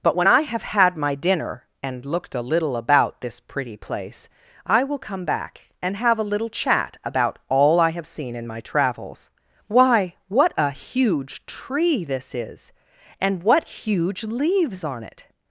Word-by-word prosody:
But - - +3
when 180 +2 +4
I 260 +9 +8
have 235 -6 -4
had 185 -4 +4
my 145 -2 0
dinner, 175 +4 -1 0.2
and 130 -1 -6
looked 170 +1 -4
a 125 - -1
little 150 +1 0
about 120 +5 +3
this 125 0 -6
pretty 120 -4 -7
place, - - -6 0.4
I 225 +6 +4
will 285 +1 -3
come 195 -7 -7
back, 155 - -5
and 185 +2 -2
have 230 0 +3
a 220 - 0
little 205 +2 -2
chat - - +1
about - - 0
all 145 +5 +5
I 165 -1 +5
have 170 -1 -7
seen 125 -6 -5
in 120 0 -7
my 115 0 -8
travels. 130 -1 -2 0.4
Why, 225 -6 +5
what 290 - +4
a 145 -2 +2
huge 145 - -2
tree 285 - 0
this 135 -3 -5
is! 120 -2 -6 0.5
and 195 -2 0
what 240 - +4
huge 195 0 -2
leaves 260 - 0
on 130 -6 -5
it!" - - -15
175 Hz, 175 wpm, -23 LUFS, 140-220 Hz, 0.5 s, I